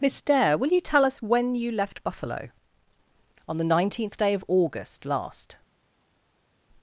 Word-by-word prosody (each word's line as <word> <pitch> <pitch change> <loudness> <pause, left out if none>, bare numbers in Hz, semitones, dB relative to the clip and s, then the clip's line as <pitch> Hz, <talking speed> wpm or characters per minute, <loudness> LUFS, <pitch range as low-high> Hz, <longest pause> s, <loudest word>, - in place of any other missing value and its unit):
"Miss 275 -1 +4
Dare, 260 - +3
will 275 - 0
you 360 +1 +3
tell 290 -5 +4
us 270 0 +3
when 240 +2 +1
you 235 0 -3
left 200 -2 -4
Buffalo?" - - -7 1.0
"On 160 - -5
the 165 - -2
nineteenth 200 +6 0
day 205 -1 +2
of 195 -1 -3
August 180 -3 0
last." - - -4
220 Hz, 150 wpm, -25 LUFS, 185-265 Hz, 1.0 s, Miss